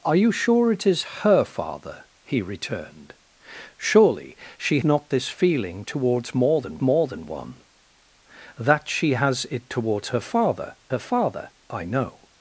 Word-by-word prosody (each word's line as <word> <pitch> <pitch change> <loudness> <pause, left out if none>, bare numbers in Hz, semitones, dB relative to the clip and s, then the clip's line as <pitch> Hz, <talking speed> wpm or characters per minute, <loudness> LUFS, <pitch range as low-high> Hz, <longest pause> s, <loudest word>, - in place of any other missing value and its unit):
"Are 155 - +2
you 220 +6 +5
sure 235 +2 +3
it 210 -1 -1
is 180 -4 +4 0.2
her 205 -3 +6
father?" - - -10 0.2
he - - -2
returned. - - -9 0.6
"Surely 215 0 +4 0.2
she 150 - +1
not 145 -1 +1
this 130 -2 0
feeling 105 - -1
towards 125 -3 -2
more 135 +5 +3
than 140 - -11
more 140 +5 +3
than 130 - -12
one. 65 0 -12 1.0
That 150 +5 +2
she 150 -6 +1
has 130 -1 +1
it 125 -1 -7
towards 110 -4 -3
her 120 - -1
father 230 -1 -1
her - - -3
father, 245 -1 -2 0.2
I - - -7
know." - - -5
145 Hz, 150 wpm, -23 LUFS, 125-185 Hz, 1.0 s, her